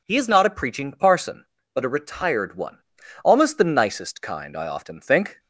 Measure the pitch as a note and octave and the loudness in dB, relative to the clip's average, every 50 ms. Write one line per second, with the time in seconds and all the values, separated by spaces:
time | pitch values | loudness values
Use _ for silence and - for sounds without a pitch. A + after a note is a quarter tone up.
0 | _ - G3+ C#4 C4 A3 G#3+ F#3+ F#3+ G#3 G3+ - - B2 - - C#3 C#3+ C#3 _ | _ -2 -2 -2 0 2 2 4 4 2 -2 -4 -8 -6 -6 -8 -10 -10 -4 _
1 | G3 F#3+ F#3 E3 - - - - _ _ _ _ _ _ _ C3 A#2+ B2+ B2+ D3 | 4 4 4 2 -2 -10 -12 -14 _ _ _ _ _ _ _ -4 -4 -2 -4 -4
2 | D3 - - - F3+ F3 C#3+ G#2+ G2 F2+ - F2+ E2 - - _ _ _ _ _ | -6 -8 -12 -6 -4 -2 -2 -2 -4 -6 -8 -10 -10 -10 -10 _ _ _ _ _
3 | - - - - - - A3 C4 D#4 - - - F#3+ E3+ D3+ B2+ A2 G2+ - - | -20 -20 -20 -2 4 4 6 6 4 2 2 0 0 2 4 2 2 2 -2 -8
4 | F2+ - - - - - F2+ D#2 D2 D2 D2 D#2+ D#2+ D#2+ C#2+ D2 - - E2 D#2 | -12 -14 -14 -14 -12 -10 -10 -10 -12 -12 -10 -10 -8 -8 -8 -10 -10 -14 -18 -18
5 | _ - C3+ E3+ G3+ - - _ _ | _ 2 2 2 2 -2 -10 _ _